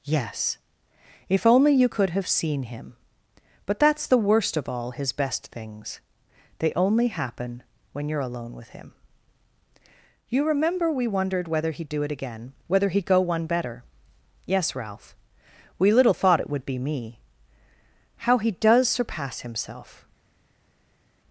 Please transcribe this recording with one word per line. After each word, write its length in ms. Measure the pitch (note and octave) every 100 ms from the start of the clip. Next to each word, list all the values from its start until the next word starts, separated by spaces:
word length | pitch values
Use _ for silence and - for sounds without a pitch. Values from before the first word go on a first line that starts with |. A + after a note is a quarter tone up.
"Yes. 540 | - D3+ G#2+ - - - _ _ _ _ - - _
If 160 | F#3+
only 280 | A3+ B3 D4
you 140 | C#4 B3
could 240 | - F#3+
have 160 | F3+ F#3
seen 360 | - D#3+ C#3+
him. 320 | A#2 A#2 B2 A#2+ _ _ _ _ _ _ -
But 120 | G#3
that's 280 | D4+ D4 -
the 100 | B3+
worst 400 | G3+ A3 - D#3
of 100 | C#3
all 240 | B2 B2+
his 220 | B2+ C3+
best 340 | - C3+ - -
things. 520 | A#2+ A2 G#2+ G#2+ - _ _ _ _ _ _
They 140 | D#3+
only 320 | - F#3+ A3 A#3+
happen 560 | E3+ B2+ - B2 A#2+ _ _ _
when 160 | C#3+ D3
you're 180 | D#3 B2+
alone 280 | B2 A#2
with 140 | A#2+ A#2
him." 240 | - - _ _ _ _ _ _ _ _ _ _ _ _ _ _
"You 180 | B3+ D4+
remember 440 | C#4+ D#4+ F4+ E4
we 160 | C#4 A#3+
wondered 400 | G3 F#3+ F#3 E3+
whether 240 | D#3 D#3+
he'd 180 | D3+ D#3
do 140 | D3+
it 80 | D3
again, 420 | D3 C3 A2 B2 - -
whether 220 | F#3+ G3
he'd 160 | F#3
go 160 | F3+ F#3
one 240 | F3 E3
better?" 380 | D#3+ F3 C3 A#2+ - _ _ _ _ _ -
"Yes, 280 | F#3+ E3+
Ralph. 400 | C#3 G#2+ G2+ - - _ _ _ - - _
We 140 | G3
little 200 | A3+ B3
thought 280 | F3 F#3+ E3+
it 80 | -
would 160 | C#3+
be 140 | C3+ B2+
me." 400 | C3+ D3 A2+ A2+ _ _ _ _ _ _ _ _ _ _
"How 200 | - B3
he 140 | A3
does 360 | F3+ A3 A#3+ B3+
surpass 520 | - A#3+ - C3+ -
himself!" 680 | A#2+ A2+ - B2 B2+ - _ _ _ _ _ _ _ _ _ _ _ _ _